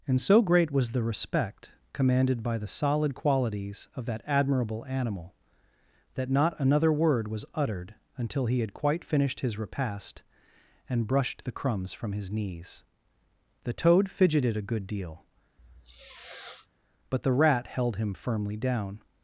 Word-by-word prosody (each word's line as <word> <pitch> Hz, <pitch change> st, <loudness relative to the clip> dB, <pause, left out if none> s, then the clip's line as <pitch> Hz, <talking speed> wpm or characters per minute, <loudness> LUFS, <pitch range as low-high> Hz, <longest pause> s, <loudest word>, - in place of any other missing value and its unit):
And 130 Hz, -1 st, +3 dB
so 200 Hz, -, +8 dB
great 175 Hz, -5 st, +4 dB
was 135 Hz, -4 st, +2 dB
the 120 Hz, 0 st, -1 dB
respect 115 Hz, -2 st, -2 dB, 0.2 s
commanded 130 Hz, -2 st, +2 dB
by 115 Hz, 0 st, -2 dB
the 105 Hz, -1 st, -6 dB
solid 145 Hz, +2 st, +2 dB
qualities 110 Hz, -9 st, -1 dB
of 130 Hz, -4 st, -6 dB
that 115 Hz, -2 st, -5 dB
admirable 135 Hz, -6 st, 0 dB
animal, 115 Hz, -9 st, -4 dB, 0.8 s
that 130 Hz, 0 st, -3 dB
not 145 Hz, +5 st, +3 dB
another 150 Hz, +3 st, +4 dB
word 150 Hz, -8 st, +2 dB
was 110 Hz, 0 st, -5 dB
uttered 110 Hz, -9 st, -3 dB, 0.2 s
until 125 Hz, +2 st, -2 dB
he 120 Hz, +1 st, +1 dB
had 110 Hz, -3 st, -4 dB
quite 150 Hz, +3 st, -1 dB
finished 140 Hz, -3 st, 0 dB
his 120 Hz, -5 st, -2 dB
repast 105 Hz, -1 st, -5 dB, 0.7 s
and 120 Hz, -3 st, 0 dB
brushed 135 Hz, +2 st, 0 dB
the 125 Hz, -, -5 dB
crumbs 105 Hz, -7 st, -3 dB
from 105 Hz, -4 st, -6 dB
his 100 Hz, -2 st, -5 dB
knees. 95 Hz, -6 st, -6 dB, 0.8 s
The 120 Hz, -, -3 dB
Toad 175 Hz, +7 st, +5 dB
fidgeted 150 Hz, -, +3 dB
a -, -, -2 dB
good 105 Hz, -1 st, -4 dB
deal, 90 Hz, -5 st, -7 dB, 1.9 s
but 130 Hz, -, -1 dB
the 130 Hz, -, +2 dB
Rat 135 Hz, -3 st, +4 dB
held 120 Hz, -4 st, -2 dB
him 105 Hz, -3 st, -2 dB
firmly 105 Hz, -3 st, -3 dB
down. 110 Hz, -4 st, -3 dB
125 Hz, 150 wpm, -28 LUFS, 105-140 Hz, 1.9 s, so